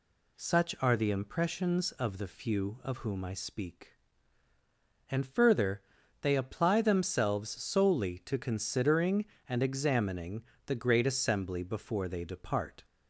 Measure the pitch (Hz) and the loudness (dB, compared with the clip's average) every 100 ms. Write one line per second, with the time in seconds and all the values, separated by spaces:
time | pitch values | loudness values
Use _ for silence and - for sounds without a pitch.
0 | _ _ _ - - 170 170 - 127 113 | _ _ _ -16 0 0 0 -2 2 2
1 | 107 98 101 - 170 - 180 175 175 - | 2 0 -2 -2 -4 -2 0 0 -2 -4
2 | 120 95 98 - 117 101 98 123 131 123 | -4 -4 -8 -6 -2 -2 -2 -6 -8 -6
3 | 113 98 92 98 - - 90 _ - _ | -4 -4 -6 -8 -10 -8 -10 _ -20 _
4 | _ _ _ _ _ _ _ _ _ _ | _ _ _ _ _ _ _ _ _ _
5 | _ 135 131 - 240 160 98 101 _ _ | _ -4 -2 4 6 6 2 -2 _ _
6 | _ _ 143 139 131 - 175 214 220 196 | _ _ 0 0 0 0 2 4 4 2
7 | 175 - 107 104 107 - - 196 196 156 | 2 0 2 0 -4 -10 -2 2 4 2
8 | 95 87 - 131 127 110 - 127 127 160 | 0 -4 -6 -4 -2 -4 -2 0 2 2
9 | 175 202 208 _ - 123 131 135 147 123 | 2 0 -4 _ -6 -2 0 0 0 2
10 | 101 90 85 107 - _ - 113 120 117 | 0 -2 -6 -8 -12 _ -6 -2 4 4
11 | 123 127 - 101 92 90 90 107 - 107 | 4 0 0 0 -2 -6 -4 -6 -4 -4
12 | 92 87 85 92 - 131 82 - _ _ | -2 -4 -6 -10 -4 -4 -4 -12 _ _